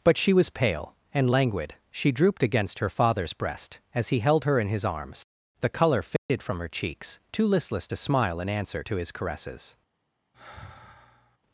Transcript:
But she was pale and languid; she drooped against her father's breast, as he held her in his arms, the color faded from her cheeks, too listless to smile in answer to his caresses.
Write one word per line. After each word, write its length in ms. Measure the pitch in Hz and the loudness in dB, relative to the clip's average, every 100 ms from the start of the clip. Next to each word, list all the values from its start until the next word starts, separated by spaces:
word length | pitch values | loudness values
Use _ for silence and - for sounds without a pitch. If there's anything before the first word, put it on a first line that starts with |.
But 140 | - 160 | 6 6
she 160 | - | 6
was 160 | 185 175 | 6 4
pale 460 | - 120 76 - _ _ | 2 0 0 -6 _ _
and 160 | 143 127 | 0 4
languid; 460 | 131 127 95 76 - _ | 4 2 0 -6 -12 _
she 200 | - 151 | -2 0
drooped 300 | 123 185 - | 4 2 2
against 380 | 113 113 98 - | 0 2 0 -2
her 100 | 104 | -4
father's 440 | - 117 101 85 | 2 2 2 -4
breast, 460 | - 92 71 - - _ | -4 -6 -6 -12 -14 _
as 140 | 123 113 | -4 0
he 120 | 127 | 2
held 260 | 123 156 | 4 2
her 140 | 147 135 | 4 2
in 80 | 101 | 2
his 180 | 107 | 0
arms, 380 | 101 78 69 69 - _ _ _ | -2 -4 -8 -14 -18 _ _ _
the 100 | 127 | -4
color 320 | - 165 120 | 2 2 2
faded 400 | - - - 131 | 0 -6 -2 -4
from 160 | - 90 | -2 -6
her 100 | 85 | -6
cheeks, 500 | - 90 71 - - _ | -6 -6 -6 -12 -12 _
too 140 | - | -2
listless 420 | 214 190 - 98 - | 0 0 0 -6 -4
to 100 | 95 | -6
smile 420 | - 139 104 85 | 0 0 0 -2
in 100 | 95 | -2
answer 320 | 104 98 82 | -4 -4 -6
to 180 | - 98 | -4 -4
his 140 | 85 | -4
caresses. 680 | - 92 76 - 60 - - _ _ _ _ _ _ - - - - - - _ _ _ _ _ | -6 -6 -6 -10 -12 -16 -18 _ _ _ _ _ _ -20 -18 -18 -20 -20 -20 _ _ _ _ _